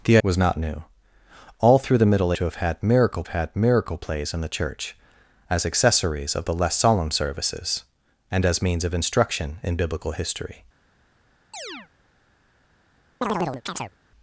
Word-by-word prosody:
The 115 -1 +8
was 95 -3 0
not 90 -4 +2
new. 75 -1 -6 0.8
All 125 +4 +8
through 130 -1 +2
the 110 - +5
Middle 95 -4 +3
To 85 - -2
have 85 - -4
had 85 -2 -3
miracle 110 -5 +3
had 80 -2 -5
miracle 110 -5 +2
plays 75 -1 -6
in 85 - -4
the 80 - -5
Church, - - -6 0.5
as - - 0
accessories 70 -2 +3
of - - -5
the 85 - -2
less 85 -1 0
solemn 95 -7 +3
services, 70 -2 -2 0.5
and 95 0 +1
as 85 0 +2
means 90 -2 -1
of 90 - -4
instruction 80 -2 0
in 85 -2 -3
biblical 85 -3 -4
history. - - -6
85 Hz, 140 wpm, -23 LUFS, 80-100 Hz, 0.8 s, The